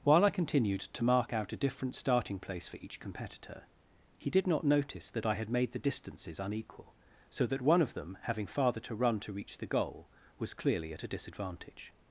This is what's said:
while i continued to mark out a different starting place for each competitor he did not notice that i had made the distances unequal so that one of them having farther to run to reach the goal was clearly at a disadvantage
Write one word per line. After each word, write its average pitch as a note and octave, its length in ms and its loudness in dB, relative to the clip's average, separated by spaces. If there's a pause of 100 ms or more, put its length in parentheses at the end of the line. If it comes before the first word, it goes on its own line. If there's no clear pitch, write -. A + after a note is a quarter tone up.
while D#3+ 220 8
i G3+ 60 4
continued A#2+ 500 2
to - 240 -4
mark B2 320 4
out A2 200 -2
a G#2 100 -2
different C3 320 -2
starting A#2+ 440 0
place F2+ 300 -6
for - 80 -12
each - 220 -12
competitor - 680 -10 (540)
he D3 100 -4
did F#3 180 4
not E3+ 160 2
notice D3 460 2
that - 160 -4
i A2 80 4
had G#2 160 -2
made B2 240 0
the A#2+ 60 -6
distances - 600 -4
unequal G#2+ 560 -8 (360)
so B2 160 0
that C3 160 -2
one E3 180 6
of C#3 140 2
them F2 280 -8
having G#2+ 240 -2
farther B2 340 2
to - 140 -8
run A2+ 260 2
to G#2+ 120 -8
reach - 240 -8
the A2 100 -6
goal D#2+ 440 -2 (260)
was - 160 -4
clearly E2 400 0
at D#2 100 -8
a - 40 -8
disadvantage - 880 -8 (180)